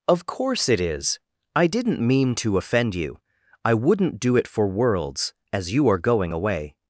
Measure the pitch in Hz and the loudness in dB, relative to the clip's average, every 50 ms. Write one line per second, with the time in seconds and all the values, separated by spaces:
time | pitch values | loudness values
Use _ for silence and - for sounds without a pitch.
0 | _ - 180 175 - - - - 254 269 254 - - - 117 90 90 85 76 71 | _ 2 2 2 0 -10 -8 -4 -4 -4 -2 -2 0 0 2 2 0 -4 -4 -4
1 | - - - - _ _ _ _ _ _ _ 151 180 170 165 240 247 240 160 - | -4 -6 -6 -6 _ _ _ _ _ _ _ 0 2 2 0 0 0 0 0 0
2 | 120 120 131 135 135 127 120 - - 113 98 92 - - - 117 120 113 92 90 | 2 2 2 2 2 0 -2 -2 -2 0 0 0 -2 0 0 0 0 0 -2 -4
3 | 78 69 62 - _ _ _ _ _ _ _ _ _ 113 117 107 117 156 220 196 | -6 -6 -8 -12 _ _ _ _ _ _ _ _ _ 2 2 2 4 2 2 4
4 | 190 151 - 104 - 123 123 120 - - - 113 104 98 92 101 123 123 104 90 | 2 -2 -2 -2 0 2 2 2 2 0 -2 0 0 0 0 0 0 0 0 0
5 | 76 71 67 - - - _ _ _ _ - 98 90 82 101 143 151 117 98 90 | -2 -4 -6 -8 -8 -8 _ _ _ _ -8 -6 -6 -2 0 2 4 4 2 2
6 | 80 117 120 107 92 85 85 82 90 107 98 80 76 73 _ _ _ | 2 0 0 0 0 -2 -2 -4 -2 -2 -4 -4 -6 -10 _ _ _